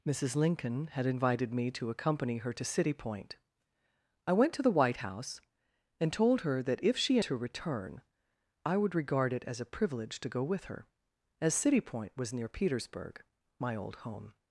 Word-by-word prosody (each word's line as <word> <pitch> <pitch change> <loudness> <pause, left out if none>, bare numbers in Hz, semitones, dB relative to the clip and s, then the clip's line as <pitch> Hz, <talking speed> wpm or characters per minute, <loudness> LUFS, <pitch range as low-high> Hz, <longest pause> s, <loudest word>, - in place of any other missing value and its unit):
Missus 140 -2 -1
Lincoln 150 -3 +1
had 135 -4 -3
invited 125 -2 +1
me 120 0 0
to 125 -2 -4
accompany 135 -2 -1
her 120 +1 -4
to 130 - -6
City 155 +2 +2
Point. 110 -8 -9 0.9
I 175 - +3
went 255 - +6
to 285 - -2
the 255 - +7
White 130 - +5
House, 95 -1 -7 0.6
and 160 -1 +2
told 235 +7 +5
her 130 -4 0
that 125 -1 -1
if 235 +6 +4
she 265 -2 +5
to 145 -10 0
return, 120 -1 -6 0.6
I 185 - +2
would 205 -3 +2
regard 135 -5 +2
it 125 - -4
as 125 -1 -7
a 120 - -5
privilege 125 - -3
to - - -6
go 125 - -2
with 180 +6 -2
her, - - -11 0.6
as 160 -1 +4
City 275 - +5
Point 110 - -8
was 125 -2 -4
near 120 -3 -4
Petersburg, 130 - -3 0.4
my 125 -2 -2
old 100 - -8
home. 105 -2 -12
130 Hz, 185 wpm, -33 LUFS, 120-165 Hz, 0.9 s, the